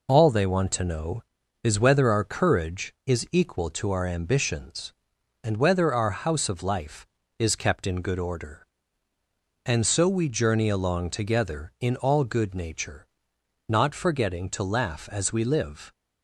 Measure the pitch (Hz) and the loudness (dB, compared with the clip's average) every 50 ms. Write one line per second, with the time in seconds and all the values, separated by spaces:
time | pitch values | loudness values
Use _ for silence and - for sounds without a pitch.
0 | _ - 131 147 165 156 113 104 98 95 92 95 98 92 - - 92 87 82 73 | _ 6 8 8 8 8 6 4 2 2 2 2 0 0 0 -2 -2 -2 -2 -4
1 | 80 82 95 117 _ _ _ _ _ _ _ _ - 117 104 101 117 127 143 139 | -4 -6 -6 -8 _ _ _ _ _ _ _ _ 0 0 2 4 6 6 6 6
2 | 135 120 104 104 101 - - - 190 180 131 90 80 80 87 95 - - _ _ | 4 4 4 2 0 -4 -2 0 2 2 4 2 0 -4 -8 -8 -10 -12 _ _
3 | _ - 127 117 - - - 180 180 - - - 85 80 - - - 101 95 92 | _ 0 0 0 0 0 0 0 0 0 -2 -4 -4 -4 -4 -4 -2 -2 0 0
4 | 90 90 87 87 85 87 131 139 - - 98 73 64 - _ - - - _ _ | 0 -2 -2 -4 0 0 0 0 0 -2 -4 -6 -8 -12 _ -14 -14 -14 _ _
5 | _ _ _ _ _ _ _ _ - 113 107 104 135 170 190 180 170 151 123 123 | _ _ _ _ _ _ _ _ -4 -4 0 2 2 2 4 4 2 2 2 2
6 | 113 104 95 - - 165 165 147 - - 98 - 92 92 101 92 76 73 - - | 0 0 -2 -2 -2 -2 -2 0 -2 -4 -6 -4 -2 -2 -2 -2 -4 -10 -16 -20
7 | - _ _ _ _ _ _ _ 113 107 - - - 107 95 - - 98 90 92 | -20 _ _ _ _ _ _ _ 0 0 0 0 0 0 0 0 -2 -4 -4 -2
8 | 90 101 92 90 87 90 87 82 82 - - - - _ _ _ _ _ _ _ | -2 -4 -4 -2 -4 -6 -6 -8 -10 -14 -16 -20 -20 _ _ _ _ _ _ _
9 | _ _ _ _ _ _ _ _ _ _ _ _ _ - 120 117 110 - - - | _ _ _ _ _ _ _ _ _ _ _ _ _ 0 0 2 2 2 2 4
10 | 170 185 196 185 170 147 113 - 117 113 110 110 110 107 101 95 92 90 87 87 | 2 2 2 0 -2 -2 0 0 2 2 2 2 2 2 0 0 0 0 0 -2
11 | 87 85 - - 107 101 113 117 113 90 78 73 76 - _ _ 123 123 127 - | -2 -4 -4 -6 -2 0 0 0 0 -2 -6 -10 -10 -14 _ _ -2 -2 -2 0
12 | - 131 143 151 139 110 - 117 110 98 95 90 87 80 80 - - - 76 71 | 0 0 2 2 0 0 0 -2 -2 0 -4 -8 -8 -8 -8 -10 -10 -10 -12 -18
13 | - _ _ _ _ _ _ _ _ _ _ _ _ - 107 110 127 147 - - | -20 _ _ _ _ _ _ _ _ _ _ _ _ 0 2 2 2 0 -2 -2
14 | - 185 151 131 113 95 87 85 92 98 - - 101 92 104 123 123 90 78 - | -2 -2 0 0 -2 -2 -2 -4 -6 -8 -4 -4 -2 -2 0 0 -2 -2 -4 -10
15 | - - - 101 92 - - 113 113 123 151 156 95 76 73 - - - _ _ | -12 -10 -8 -4 -4 -2 -2 -2 0 0 0 -2 -2 -4 -10 -16 -20 -20 _ _
16 | _ _ _ _ | _ _ _ _